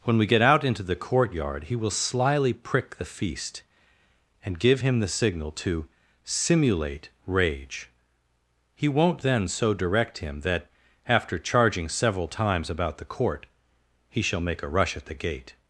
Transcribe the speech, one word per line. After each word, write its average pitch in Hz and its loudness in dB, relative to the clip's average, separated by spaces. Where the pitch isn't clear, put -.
When 113 4
we 110 6
get 110 6
out 143 6
into 117 -2
the 90 -2
courtyard 80 -2
he 123 -4
will 110 -2
slyly 131 0
prick - -4
the - -6
feast, - -8
and 90 -6
give 123 4
him 123 2
the 101 0
signal 85 -2
to 82 -4
simulate 90 0
rage; 82 -2
he 147 -2
won't 147 2
then 123 2
so 107 0
direct 95 0
him 73 -8
that, 87 -2
after 107 0
charging 101 2
several 92 -2
times 98 -2
about 82 -4
the - -12
court, 95 -4
he - -4
shall 92 -2
make 85 -4
a 71 -8
rush 90 0
at 78 -12
the - -10
gate. 73 -8